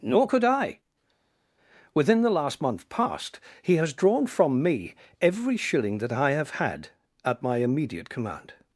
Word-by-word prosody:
"Nor 270 Hz, -, +4 dB
could 260 Hz, -2 st, +2 dB
I. 265 Hz, +2 st, +1 dB, 1.1 s
Within 225 Hz, +1 st, +4 dB
the 230 Hz, -4 st, +3 dB
last 145 Hz, -3 st, -2 dB
month 125 Hz, -9 st, -3 dB
past -, -, -3 dB, 0.2 s
he 180 Hz, -, +4 dB
has 160 Hz, -3 st, 0 dB
drawn 220 Hz, -, +3 dB
from 160 Hz, -, +2 dB
me 175 Hz, +4 st, -1 dB, 0.3 s
every 230 Hz, +9 st, +2 dB
shilling 105 Hz, -, -1 dB
that 120 Hz, +1 st, -4 dB
I 140 Hz, +3 st, +2 dB
have 150 Hz, 0 st, -2 dB
had -, -, -4 dB, 0.4 s
at -, -, -2 dB
my 125 Hz, -1 st, 0 dB
immediate 120 Hz, -, -2 dB
command." -, -, -8 dB
160 Hz, 160 wpm, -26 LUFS, -, 1.1 s, Nor